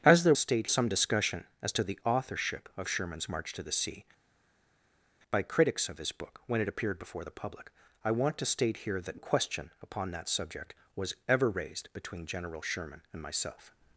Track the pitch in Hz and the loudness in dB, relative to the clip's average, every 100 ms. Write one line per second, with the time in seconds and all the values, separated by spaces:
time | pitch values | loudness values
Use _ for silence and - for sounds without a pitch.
0 | 147 170 170 143 - 117 110 - 120 98 | 10 10 8 6 4 0 2 2 2 2
1 | - 107 - 87 - _ - - 95 98 | 2 2 2 -2 -12 _ -2 0 -2 0
2 | 117 127 - 110 - - - - 95 - | 2 2 0 -4 -4 -6 -10 -8 -4 -2
3 | 90 80 - 80 - - 78 - - 78 | -4 -4 -4 -4 -6 -8 -4 -4 -4 -6
4 | _ _ _ _ _ _ _ _ _ _ | _ _ _ _ _ _ _ _ _ _
5 | _ _ _ 104 92 - 147 - - 78 | _ _ _ 0 2 4 4 4 -6 -4
6 | 76 - - - - 117 101 - 107 85 | -8 -6 -12 -12 -2 0 0 0 -2 -4
7 | - 87 82 - 101 - - _ - _ | -6 -8 -10 -8 -10 -10 -18 _ -20 _
8 | 110 113 143 - 135 - 117 107 - 95 | 0 2 0 0 -2 2 0 0 -4 -4
9 | 87 - - 143 - - - _ - 104 | -4 -10 0 0 0 -6 -8 _ -10 -6
10 | 95 85 - - 80 73 - - _ - | -6 -6 -4 -4 -4 -10 -12 -16 _ -6
11 | 95 - - 127 127 92 71 - - - | -6 -6 0 4 4 2 -6 -10 -12 -12
12 | - 90 82 92 87 80 - - 80 73 | -10 -10 -6 -6 -6 -6 -4 -4 -6 -12
13 | _ 85 73 - - - - _ _ | _ -10 -6 -4 -4 -8 -20 _ _